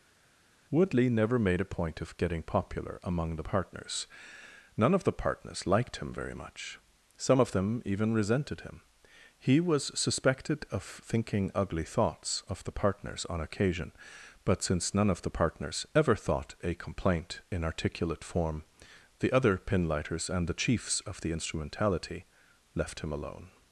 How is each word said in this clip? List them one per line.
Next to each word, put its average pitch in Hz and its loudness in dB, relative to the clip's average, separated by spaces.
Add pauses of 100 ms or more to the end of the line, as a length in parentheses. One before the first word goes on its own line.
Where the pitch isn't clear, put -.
(720)
Woodley 135 4
never 113 4
made 92 4
a - -2
point 82 -2
of - -10
getting 85 0
popular - -4
among 82 -2
the 78 -8
Partners. - -4 (680)
None 139 6
of 185 0
the 113 4
Partners - -6
liked 101 2
him 67 -8
very 64 -6
much. - -14 (360)
Some 135 6
of 123 4
them 104 0
even 107 0
resented 113 0
him. - -16 (560)
He 135 4
was 165 0
suspected - 0
of 104 -2
thinking - -2
ugly 90 0
thoughts - -2
of - -8
the - -8
Partners - -2
on 85 -4
occasion, 87 0 (540)
but - 2
since - 0
none 101 4
of 87 0
the 87 -4
Partners - -2 (120)
ever 151 4
thought - -2
a 87 -2
complaint - -2 (100)
in 85 -2
articulate 80 -4
form, 80 -2 (560)
the 107 0
other 123 4
pinlighters 82 0
and 90 0
the 80 -2
Chiefs - 0
of - -10
the 80 -2
Instrumentality 85 -4 (500)
left - -4
him 76 -6
alone. 71 -10 (180)